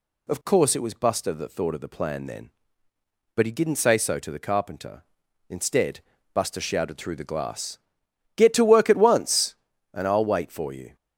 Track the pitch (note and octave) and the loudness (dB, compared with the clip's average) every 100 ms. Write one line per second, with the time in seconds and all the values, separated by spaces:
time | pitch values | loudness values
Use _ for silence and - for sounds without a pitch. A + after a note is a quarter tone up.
0 | _ _ - D3 - G3 C#3+ C#3 A#2 - | _ _ -8 -8 2 4 4 0 -6 -2
1 | A#2+ - G2+ D#2 D2 - E2+ D#2 - - | -2 0 -6 -6 -8 -4 -4 -4 -12 -6
2 | E2 C#2+ C2+ A1 A#1 _ _ _ _ _ | -6 -6 -10 -14 -18 _ _ _ _ _
3 | _ _ _ - A2+ A2+ D#3+ C#3 B2 A2+ | _ _ _ -2 -2 0 -4 0 2 2
4 | - D2 - D2 - G2+ - D2+ A1+ G1+ | 0 -4 -6 -10 -4 -4 -4 -14 -16 -18
5 | _ _ _ _ _ F2+ - C3+ D#2+ - | _ _ _ _ _ -8 -2 0 0 -6
6 | _ _ _ G2+ F#2+ F#2 - F#2 D#2 D2+ | _ _ _ -4 -4 -6 -4 -4 -4 -8
7 | F#2+ D#2+ D2 D#2 B1+ A1 - - _ _ | -10 -10 -8 -6 -8 -10 -12 -14 _ _
8 | _ _ _ - A3+ A#3 A3 A3 G#3 G3 | _ _ _ 4 4 6 6 6 6 6
9 | A3+ E3+ D2+ - - _ _ _ _ G2 | 6 4 2 -2 -2 _ _ _ _ -6
10 | F#2+ G#2 G#2+ F#2+ D#2+ - D2+ C2+ B1 _ | 0 0 2 0 -2 -8 -8 -8 -16 _
11 | _ | _